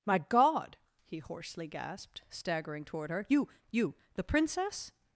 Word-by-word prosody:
"My 195 -2 +5
God!" 240 - +5 0.3
he 165 - -9
hoarsely 165 +1 -9
gasped, 190 +5 -9
staggering 160 -3 -4
toward 150 +1 -7
her. 190 +5 -3
"You! 285 -1 +5 0.2
You! 220 -10 +1 0.2
The 190 - -2
Princess?" 320 - +1
190 Hz, 140 wpm, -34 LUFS, 160-265 Hz, 0.3 s, My